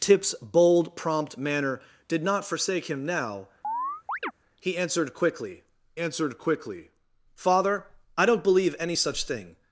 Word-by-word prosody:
Tip's 195 -1 +5
bold, 170 +8 +5
prompt 155 -3 -2
manner 140 -1 -1 0.3
did 165 -1 0
not 195 +1 +1
forsake 175 -2 -1
him 140 -3 -4
now; 115 - -3 1.1
he 185 -1 -3
answered 170 -6 0
quickly 175 +1 -2 0.4
answered 160 -6 -2
quickly, - - -4 0.5
"Father, 195 +2 +3 0.3
I - - +7
don't 230 -3 +4
believe 185 -2 +4
any 165 0 -2
such - - +2
thing. 90 -8 -8
170 Hz, 130 wpm, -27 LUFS, 145-185 Hz, 1.1 s, I